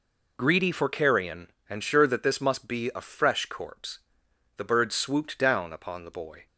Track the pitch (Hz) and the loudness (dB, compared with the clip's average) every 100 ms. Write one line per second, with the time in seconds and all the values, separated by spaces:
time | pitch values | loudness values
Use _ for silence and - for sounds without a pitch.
0 | _ _ _ - 127 180 185 - 139 - | _ _ _ 0 2 4 2 0 -2 2
1 | 147 113 90 82 87 _ _ 104 - 147 | 4 4 0 -10 -14 _ _ -8 2 4
2 | 147 120 139 - 135 131 117 120 117 - | 4 4 0 2 0 0 -6 -4 -4 -6
3 | - - 147 - - - 85 - - - | -12 0 2 2 -6 -10 -12 -12 -14 -14
4 | _ _ _ _ _ - 101 117 113 - | _ _ _ _ _ -12 0 2 2 -2
5 | - 143 151 - 131 113 85 80 - 90 | -2 -2 -2 0 2 2 -2 -10 -10 -10
6 | 85 90 80 78 - | -10 -10 -10 -14 -20